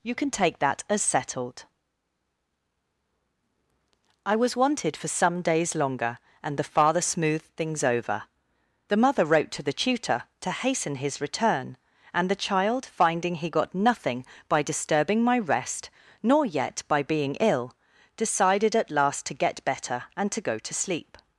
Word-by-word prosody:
You 245 +2 -4
can 290 +1 -2
take 175 - +1
that 140 -1 +1
as 210 -1 +2
settled." 125 -1 -1 2.6
I 200 +1 +2
was 245 +2 +2
wanted 260 - +1
for 160 - -8
some 180 +2 +2
days 170 0 +1
longer, 130 -6 -1 0.2
and 145 -2 -6
the 150 - -4
father 155 +3 +5
smoothed 160 -2 0
things 160 -2 -4
over. 120 -2 0 0.6
The 205 - +1
mother 245 -4 +4
wrote 160 -1 +3
to 165 - -7
the 140 -1 -3
tutor 250 -2 0 0.2
to 185 - -4
hasten 235 - -1
his 140 0 -5
return, 145 - -1 0.4
and 175 +2 +1
the 200 0 0
child, 210 +6 +1
finding 170 +1 +1
he 170 +1 -5
got 155 +2 -1
nothing 190 - +1 0.2
by 160 -3 +3
disturbing 155 +7 +1
my 245 +1 +4
rest, 235 - -2 0.3
nor 285 +6 +5
yet 225 - -3
by 150 -1 +3
being 145 -1 -2
ill, 130 - +1 0.4
decided 215 0 +3
at 225 -6 +2
last 140 -2 +1
to - - -7
get - - 0
better 125 0 -3
and 200 +2 -2
to 225 - -2
go 115 - -3
to - - -9
sleep. - - -3
170 Hz, 155 wpm, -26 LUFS, 150-215 Hz, 2.6 s, father